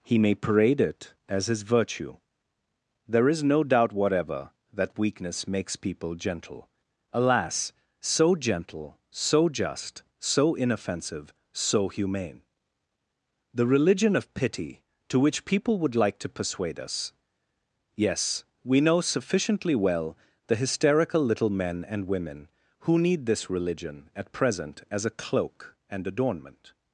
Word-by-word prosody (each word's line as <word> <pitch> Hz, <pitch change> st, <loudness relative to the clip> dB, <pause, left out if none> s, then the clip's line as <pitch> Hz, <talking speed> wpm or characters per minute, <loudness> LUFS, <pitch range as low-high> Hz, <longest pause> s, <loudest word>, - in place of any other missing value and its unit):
He 120 Hz, -, +2 dB
may 105 Hz, -2 st, +5 dB
parade 110 Hz, +7 st, +4 dB
it -, -, -2 dB, 0.2 s
as 95 Hz, -1 st, -1 dB
his 115 Hz, -2 st, -1 dB
virtue; 115 Hz, +1 st, 0 dB, 0.9 s
there 115 Hz, +4 st, +4 dB
is 155 Hz, 0 st, +1 dB
no 145 Hz, +2 st, +4 dB
doubt 115 Hz, -6 st, +4 dB
whatever 95 Hz, -9 st, -1 dB, 0.2 s
that -, -, -3 dB
weakness 100 Hz, -5 st, -3 dB
makes 95 Hz, 0 st, -3 dB
people 85 Hz, -3 st, -7 dB
gentle, 85 Hz, 0 st, -8 dB, 0.4 s
alas, 125 Hz, +1 st, +2 dB, 0.3 s
so 165 Hz, +4 st, +4 dB
gentle, 85 Hz, -, -5 dB
so 155 Hz, +3 st, +4 dB
just, 135 Hz, -9 st, -5 dB, 0.2 s
so 155 Hz, +4 st, +3 dB
inoffensive, 95 Hz, -, -4 dB, 0.2 s
so 95 Hz, -, +2 dB
"humane"! 95 Hz, -5 st, -5 dB, 1.1 s
The" 120 Hz, 0 st, +2 dB
religion 190 Hz, +8 st, +5 dB
of -, -, -2 dB
pity," -, -, -4 dB, 0.3 s
to 130 Hz, -, +3 dB
which 145 Hz, +1 st, +2 dB
people 205 Hz, +3 st, +1 dB
would 150 Hz, -9 st, -1 dB
like 100 Hz, -3 st, +3 dB
to -, -, -9 dB
persuade -, -, -4 dB
us, -, -, -5 dB, 0.8 s
yes, -, -, 0 dB, 0.2 s
we 130 Hz, +2 st, +4 dB
know 165 Hz, +3 st, +5 dB
sufficiently 185 Hz, -, 0 dB
well 85 Hz, -7 st, 0 dB, 0.3 s
the 115 Hz, -, +3 dB
hysterical 150 Hz, +6 st, +3 dB
little 110 Hz, -4 st, +1 dB
men 90 Hz, -3 st, -3 dB
and 100 Hz, -3 st, -5 dB
women 80 Hz, -7 st, -5 dB, 0.4 s
who 165 Hz, 0 st, +4 dB
need 170 Hz, -6 st, +1 dB
this 110 Hz, -4 st, -1 dB
religion 85 Hz, -5 st, -5 dB
at -, -, -11 dB
present -, -, -2 dB
as -, -, -3 dB
a -, -, -2 dB
cloak -, -, -4 dB
and 95 Hz, -2 st, -7 dB
adornment! 95 Hz, -, -4 dB
110 Hz, 135 wpm, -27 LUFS, 95-145 Hz, 1.1 s, may